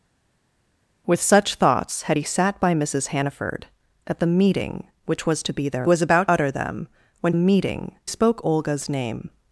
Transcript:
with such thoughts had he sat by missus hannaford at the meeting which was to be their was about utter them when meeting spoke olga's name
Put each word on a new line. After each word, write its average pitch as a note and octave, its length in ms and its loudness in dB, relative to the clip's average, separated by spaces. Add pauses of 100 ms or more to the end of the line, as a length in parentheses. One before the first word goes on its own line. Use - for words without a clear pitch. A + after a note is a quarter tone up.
(1080)
with F3 140 2
such - 340 4
thoughts - 480 0
had D#3 140 0
he D3 80 0
sat F#3+ 380 -2
by F3 120 2
missus D3 340 -2
hannaford C#3 600 -4 (400)
at - 140 -6
the E3+ 60 2
meeting F3+ 580 0 (200)
which - 220 -4
was D#3 160 0
to D#3 100 -6
be C#3+ 160 -4
their B2+ 180 -2
was E3 160 4
about E3+ 300 2
utter D#3 200 2
them - 380 -6 (340)
when E3+ 120 2
meeting F3+ 580 0 (140)
spoke - 380 -2
olga's D3+ 440 -2
name B2 420 -6 (200)